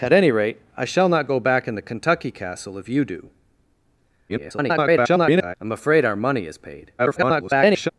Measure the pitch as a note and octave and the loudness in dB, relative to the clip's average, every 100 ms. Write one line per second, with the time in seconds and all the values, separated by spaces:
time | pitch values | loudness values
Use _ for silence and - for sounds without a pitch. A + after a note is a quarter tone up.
0 | B2 F3+ E3+ A2 G#2 - _ - B2+ - | 4 4 6 2 -2 -6 _ -10 -4 0
1 | F#3 E3 C3+ C3 B2+ B2+ B2 G#2 - A2+ | 2 2 0 -2 0 0 -2 -10 -8 -4
2 | D#3+ E3+ C#3 - F#2 F2+ G2+ F#2+ G#2 C3+ | -2 0 -2 -10 -12 -10 -12 -14 -4 -2
3 | A#2 E2 D#2 _ _ _ _ _ _ _ | -2 -6 -14 _ _ _ _ _ _ _
4 | _ _ _ A2+ - - C#3+ D#3+ C#3+ E3 | _ _ _ -8 -8 -6 -2 0 2 2
5 | A#2+ F3 D#3+ E3+ F2+ F2+ A2 G#2+ C#3+ D#3 | 4 4 4 2 0 -8 -8 -4 2 2
6 | B2 G2+ B2 C3+ E2 D2+ F2 C#2+ - - | 2 0 -2 -2 -6 -14 -18 -18 -20 -4
7 | B2+ - D3+ D#3 C#3+ C#3 F#3+ F#3 E3 | -2 0 0 0 0 2 4 2 -2